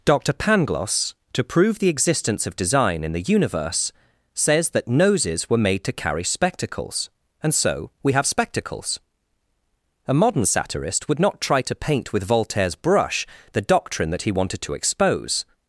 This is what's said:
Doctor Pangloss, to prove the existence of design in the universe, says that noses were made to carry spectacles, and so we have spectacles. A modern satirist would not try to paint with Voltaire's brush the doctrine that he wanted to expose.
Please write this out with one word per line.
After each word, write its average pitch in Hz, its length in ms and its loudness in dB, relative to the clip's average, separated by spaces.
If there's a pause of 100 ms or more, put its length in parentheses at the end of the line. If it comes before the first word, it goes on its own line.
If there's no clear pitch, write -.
Doctor 143 300 2
Pangloss, 123 800 0 (200)
to 127 100 0
prove 208 340 2
the 190 120 2
existence 135 580 0
of 92 80 -8
design 92 480 0
in 80 80 -4
the 85 100 -2
universe, 101 720 0 (420)
says 156 360 2
that - 180 -2
noses 143 600 2
were 117 120 2
made 98 240 2
to - 80 -2
carry 82 320 -4
spectacles, - 880 -4 (320)
and 156 100 2
so 73 380 0 (100)
we 135 120 2
have 135 140 2
spectacles. - 760 -4 (1080)
A 131 60 0
modern 175 320 2
satirist - 640 -4
would 147 100 0
not 202 220 0
try 139 200 0
to - 140 -4
paint - 380 -2
with 92 140 -2
Voltaire's 107 480 0
brush 160 500 0 (260)
the 104 160 -2
doctrine - 420 2
that 82 120 -2
he 107 100 0
wanted 92 300 -2
to 73 120 -6
expose. 95 680 -2 (240)